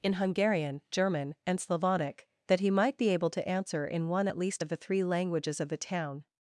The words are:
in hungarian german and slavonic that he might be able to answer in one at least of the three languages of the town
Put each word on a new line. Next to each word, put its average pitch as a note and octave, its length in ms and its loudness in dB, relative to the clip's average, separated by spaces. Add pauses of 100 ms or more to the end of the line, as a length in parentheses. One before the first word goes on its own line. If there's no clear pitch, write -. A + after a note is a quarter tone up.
in F#3+ 100 2
hungarian F3+ 760 0
german D#3+ 460 0 (100)
and F3+ 140 0
slavonic E3+ 680 0 (200)
that F#3 120 4
he G3 120 2
might G3+ 260 2
be A3+ 120 2
able F3 200 2
to - 180 -4
answer F#3 380 -2
in E3 240 -2
one F#3+ 180 0
at F#3+ 120 -2
least F3+ 260 -2
of D#3 80 -4
the E3 80 -2
three F#3+ 260 -2
languages F3 560 0
of D3+ 100 -2
the D#3 80 -4
town D3 480 -6 (200)